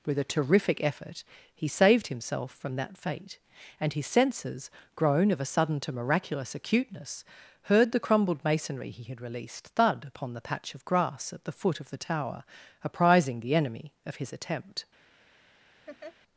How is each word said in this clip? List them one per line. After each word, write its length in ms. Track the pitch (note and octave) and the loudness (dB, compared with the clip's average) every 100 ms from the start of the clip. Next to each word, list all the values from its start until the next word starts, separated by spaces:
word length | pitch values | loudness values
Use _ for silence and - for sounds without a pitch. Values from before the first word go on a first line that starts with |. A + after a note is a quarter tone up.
With 140 | - C#3 | -2 -2
a 60 | |
terrific 600 | C#3 D#3+ C3 G3 - D#3 | 0 -2 4 4 4 0
effort 400 | D3 - - E3 - - _ | 0 -2 -12 -14 -16 -20 _
he 140 | _ D#3 | _ -6
saved 400 | - G3 A#3+ - | 6 8 8 2
himself 440 | B2 - C3+ B2+ | -8 -6 -6 -6
from 240 | - C#3 | -8 -6
that 220 | C3 - G3 | -6 -6 -6
fate, 400 | F3 D3 - - _ - - - | -8 -8 -12 -20 _ -20 -20 -4
and 140 | D3+ | -2
his 140 | D3+ C3+ | -2 2
senses, 640 | A#3+ C4+ - B2+ C3 - - _ | 4 4 0 -8 -10 -14 -20 _
grown 340 | - D#3 C#3+ G#3 | 0 2 4 4
of 100 | D3+ | 2
a 60 | |
sudden 340 | C#3 - D#3 D3+ | 0 2 2 0
to 100 | - | -4
miraculous 640 | B2+ A#2+ E3 - C#3+ B2+ | -6 0 0 0 -8 -6
acuteness, 680 | - - A3+ C4 F#3 D3 - - - - _ | -10 0 0 0 -12 -14 -16 -18 -20 -20 _
heard 280 | - G#3 A#3 | 2 4 4
the 80 | A#3 | 2
crumbled 440 | - G#3+ G3 D3 | 2 2 4 0
masonry 460 | D#3 D#3 - C3+ A#2+ | 0 0 -2 -8 -8
he 140 | A2+ | -10
had 180 | A#2 A#2+ | -12 -10
released 460 | A#2+ A#2+ A#2 - - | -8 -8 -10 -14 -6
thud 360 | - A3+ B2 | 2 2 2
upon 280 | C3+ - B2+ | -8 -10 -8
the 80 | A#2+ | -8
patch 320 | - C#3+ - | -6 -6 -6
of 120 | C3+ | -14
grass 460 | - F3+ D3 C#3+ - | -2 0 0 -4 -12
at 140 | F3 | -10
the 60 | - | -10
foot 280 | - F#3+ D3+ | -2 -2 -2
of 120 | C#3+ | -8
the 80 | F3 | -12
tower, 440 | - D#3+ B2 - - - - _ | -4 -4 -2 -8 -14 -20 -20 _
apprising 580 | - - F3 F3+ C3+ A#2+ | -8 4 8 8 6 -4
the 120 | A#2 | 0
enemy 400 | D#3+ C#3 A2+ D3+ _ | 2 2 -4 -14 _
of 120 | - | -14
his 180 | - C3+ | -8 -10
attempt. 520 | - - D3+ - - - _ _ _ _ _ _ _ _ _ - C#4+ D#4 _ _ | -10 -6 -8 -6 -14 -14 _ _ _ _ _ _ _ _ _ -20 -18 -18 _ _